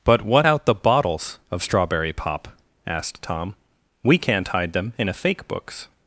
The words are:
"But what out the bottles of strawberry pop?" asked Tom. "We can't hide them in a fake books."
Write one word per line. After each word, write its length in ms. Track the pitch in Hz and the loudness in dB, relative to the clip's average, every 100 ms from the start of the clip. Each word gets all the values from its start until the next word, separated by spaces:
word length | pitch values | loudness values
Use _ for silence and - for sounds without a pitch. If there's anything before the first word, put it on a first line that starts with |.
"But 200 | - 117 | 4 2
what 240 | 104 131 156 | 4 4 4
out 200 | 151 - | 2 2
the 80 | |
bottles 640 | 104 117 131 95 80 - - _ | 2 4 2 2 -4 -8 -14 _
of 100 | 90 | -8
strawberry 500 | - 101 87 82 80 | 0 2 2 0 -2
pop?" 360 | - 80 76 - _ _ _ - | -4 -6 -6 -10 _ _ _ -8
asked 360 | 82 - - | -6 -8 -12
Tom. 340 | - 82 90 - _ _ _ _ | -8 -6 -6 -10 _ _ _ _
"We 140 | 120 175 | 2 4
can't 300 | - 101 90 | 4 0 0
hide 240 | 92 87 | -2 -2
them 220 | 92 107 117 | -2 -4 -4
in 100 | 101 | -4
a 60 | |
fake 340 | - 180 - - | -2 -4 -4 -6
books." 400 | - - - - _ | -8 -8 -18 -18 _